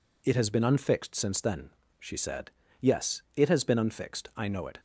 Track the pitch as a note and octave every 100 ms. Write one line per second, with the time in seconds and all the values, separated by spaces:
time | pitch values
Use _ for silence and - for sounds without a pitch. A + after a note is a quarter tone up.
0 | _ _ - B2 G#2+ A2+ A#2+ C#3 - B2
1 | - - G2+ F#2 A#2 E2 C2+ _ _ _
2 | - - - C2+ - _ _ _ B2+ A#2
3 | - - _ - D3 D#3+ - A#2 A2+ -
4 | - - - - G#2 G2 C#2 -